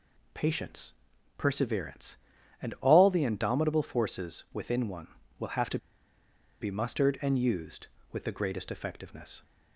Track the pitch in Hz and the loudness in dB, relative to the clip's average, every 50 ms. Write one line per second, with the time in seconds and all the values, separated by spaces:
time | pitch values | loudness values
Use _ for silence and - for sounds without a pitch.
0 | _ _ _ - _ _ _ - - 160 156 - 95 - - - - - - _ | _ _ _ -20 _ _ _ -2 -2 0 0 -2 -6 -6 -8 -10 -10 -10 -14 _
1 | _ _ _ _ _ _ _ - - 143 131 - 135 110 117 98 80 73 - - | _ _ _ _ _ _ _ 0 0 0 2 2 0 0 0 -2 -4 -6 -10 -8
2 | - - - - _ _ _ _ - _ - _ - 120 117 - - 131 151 175 | -8 -8 -8 -10 _ _ _ _ -20 _ -14 _ -8 -8 -8 0 6 8 10 10
3 | 190 202 180 175 151 120 110 98 113 104 120 143 156 156 151 156 143 - - 123 | 10 8 6 2 2 2 2 2 2 0 2 2 2 2 2 0 -2 0 0 0
4 | 113 98 - - 90 85 - - - _ - 107 95 - 123 123 123 104 92 85 | 0 0 0 -4 -4 -4 -6 -8 -10 _ -8 -8 -4 -2 0 0 0 -2 -4 -8
5 | 80 - - - - - _ - 113 - - 127 123 - - 123 _ _ _ _ | -10 -14 -20 -20 -20 -20 _ -8 -8 -4 -2 -2 -2 0 -2 -6 _ _ _ _
6 | _ _ _ _ _ _ _ _ _ _ _ _ - 101 98 101 113 123 - - | _ _ _ _ _ _ _ _ _ _ _ _ -6 -4 -2 -2 -2 -2 0 2
7 | 139 139 139 - - 139 139 127 123 123 104 82 80 85 - - - - - - | 2 2 2 0 -2 0 0 2 2 2 0 0 -4 -8 -12 -16 -16 -18 -20 -20
8 | - _ - 113 - - 95 - 107 95 92 95 - - 110 - - 95 - - | -20 _ -10 -6 -6 -6 -4 -2 -4 -4 -2 -4 -6 -6 -8 -6 -6 -8 -8 -8
9 | - - - 85 - - - - - _ _ _ _ _ _ | -14 -14 -12 -14 -12 -12 -12 -12 -12 _ _ _ _ _ _